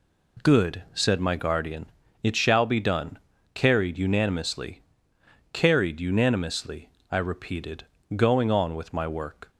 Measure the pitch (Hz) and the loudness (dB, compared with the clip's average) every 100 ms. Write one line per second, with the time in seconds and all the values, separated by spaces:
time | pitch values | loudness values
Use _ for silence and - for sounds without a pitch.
0 | _ _ _ - - 135 87 90 - - | _ _ _ -2 4 4 4 -4 -12 -2
1 | - 95 90 87 82 82 80 80 80 _ | 0 2 0 0 -2 -2 -4 -8 -12 _
2 | _ _ 110 107 - 113 117 117 101 85 | _ _ -2 0 4 4 4 0 0 -2
3 | 78 - _ _ _ - 131 120 92 82 | -4 -14 _ _ _ 0 2 4 0 -2
4 | 95 101 107 87 - - 62 - _ _ | 0 2 2 -2 -6 -8 -10 -12 _ _
5 | _ _ _ _ _ - 170 156 90 80 | _ _ _ _ _ 0 2 4 0 -2
6 | 90 98 127 107 82 - - 76 - _ | 0 2 2 0 -4 -6 -8 -14 -16 _
7 | _ 95 90 87 - 85 78 80 - _ | _ -4 -4 -8 -8 -8 -8 -14 -16 _
8 | _ 104 113 127 113 104 85 80 - 85 | _ 0 2 4 2 2 0 -4 -6 -4
9 | 80 80 76 - - | -4 -4 -8 -12 -20